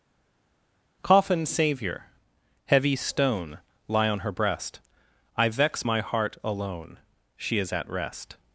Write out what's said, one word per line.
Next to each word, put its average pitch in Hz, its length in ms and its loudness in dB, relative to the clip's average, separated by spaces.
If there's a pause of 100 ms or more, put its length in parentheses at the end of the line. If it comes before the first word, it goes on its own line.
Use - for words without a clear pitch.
(1000)
Coffin 185 440 4
savior, 139 600 -2 (580)
heavy 139 280 4
stone, 104 680 -2 (280)
Lie 110 220 2
on 104 100 0
her 98 120 -4
breast, 95 500 -4 (560)
I 117 120 2
vex 135 380 0
my 113 160 0
heart 107 420 -2
alone, 98 580 -6 (360)
She - 220 -2
is 92 160 -2
at 85 160 -4
rest. 87 480 -6 (160)